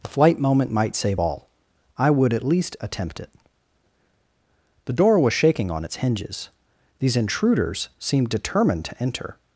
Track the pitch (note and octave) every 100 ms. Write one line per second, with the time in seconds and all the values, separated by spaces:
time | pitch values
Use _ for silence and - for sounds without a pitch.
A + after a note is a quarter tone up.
0 | - - D#3 D#3+ C#3 C3+ C3 G#2+ A2 -
1 | G#2 F#2 E2+ D2 _ _ _ _ _ -
2 | C#3 C#3+ B2+ A2+ B2+ F3 F3 - F#3 -
3 | E2+ - - _ _ _ _ _ _ _
4 | _ _ _ _ _ _ _ _ - B2
5 | G#3 G#3 B2+ - D#3+ - F#2+ D#2+ D#2+ -
6 | C3 G#2+ F2 - - _ _ _ _ _
7 | C3+ A#2+ G#2+ - A3+ F#3+ D#2+ - - _
8 | - C#3 A#2+ A2 - G3 A3 F2 - -
9 | B2+ - - - _